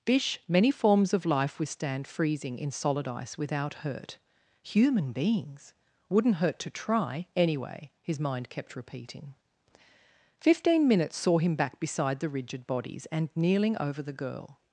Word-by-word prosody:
Fish 260 +3 +2
many 185 +9 +6
forms 205 -7 +4
of 185 -4 +1
life 145 -1 +1
withstand 140 -3 -4
freezing 150 -6 -2
in 145 +1 -5
solid 140 +1 -1
ice 125 -1 -8
without 145 -1 -3
hurt. 145 -4 -8 0.5
Human 215 - +3
beings? 145 - -2 0.4
wouldn't 220 +1 +4
hurt 170 -4 0
to - - -7
try, 180 - -2
anyway, 150 -4 0
his 165 -4 -5
mind 130 -5 -4
kept - - -10
repeating. 130 +2 -13 1.0
Fifteen 330 -3 +5
minutes 180 -10 +3
saw 175 -2 +3
him 165 0 +2
back 145 -4 -2
beside 135 -4 -2
the 165 0 -3
rigid 130 -1 -7
bodies, 125 -1 -6
and 160 0 -2
kneeling 195 +6 +2
over 145 0 -4
the 145 0 -8
girl. 135 +1 -9
150 Hz, 150 wpm, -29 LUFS, 135-190 Hz, 1.0 s, many